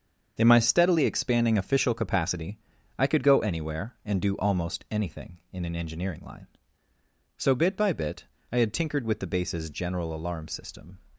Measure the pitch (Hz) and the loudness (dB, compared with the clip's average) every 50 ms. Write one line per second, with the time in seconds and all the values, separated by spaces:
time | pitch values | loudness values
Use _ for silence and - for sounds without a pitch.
0 | _ _ _ _ _ _ _ - 120 117 120 120 113 - - 175 170 180 175 165 | _ _ _ _ _ _ _ 4 6 8 8 8 6 4 4 4 4 6 4 4
1 | 143 110 - - - - 120 120 117 117 110 101 - - 139 135 - 127 113 - | 2 2 0 -2 -2 0 0 2 2 2 2 2 2 2 0 2 2 0 0 0
2 | 107 - - 92 80 - - 82 80 87 110 _ _ _ _ _ _ _ _ - | -2 0 0 0 0 0 -4 -4 -6 -8 -8 _ _ _ _ _ _ _ _ -2
3 | 135 139 - 143 123 139 139 - - 104 85 82 76 78 78 78 95 120 _ _ | 0 0 0 2 4 4 4 4 4 0 -2 -2 -4 -4 -4 -4 -6 -8 _ _
4 | _ 104 104 92 90 101 98 - - 104 98 90 85 82 - - - _ 110 107 | _ -2 -2 0 2 0 0 2 0 0 2 2 0 -2 -4 -8 -8 _ -4 -4
5 | 107 82 - - 65 - 90 - _ _ - 90 87 85 85 85 85 80 80 82 | -4 -4 -6 -10 -12 -12 -14 -20 _ _ -6 -6 -4 -4 -4 -4 -4 -4 -4 -4
6 | 90 98 80 78 - 65 55 50 - _ _ _ _ _ _ _ _ _ _ _ | -4 -4 -4 -6 -10 -14 -14 -16 -18 _ _ _ _ _ _ _ _ _ _ _
7 | _ _ _ _ _ _ _ - - 139 131 123 160 185 190 - 214 202 143 90 | _ _ _ _ _ _ _ -2 0 0 2 2 0 -2 0 0 0 0 0 0
8 | 78 76 90 - - _ _ _ _ _ 123 123 117 107 - - 101 151 - 143 | -2 -4 -4 -8 -14 _ _ _ _ _ 0 0 0 2 0 -2 -4 -2 -2 -2
9 | 120 110 107 - 101 82 95 92 90 - - 82 80 78 76 - 87 90 92 90 | 0 0 -2 -2 -2 -2 0 -2 0 -2 -4 -4 -6 -6 -6 -4 -4 -2 -2 -2
10 | 85 82 80 78 80 87 87 80 80 - - - - - - - - 80 95 - | -2 -4 -4 -4 -4 -4 -4 -4 -6 -8 -10 -12 -12 -14 -16 -16 -16 -16 -18 -18
11 | - - - | -20 -20 -20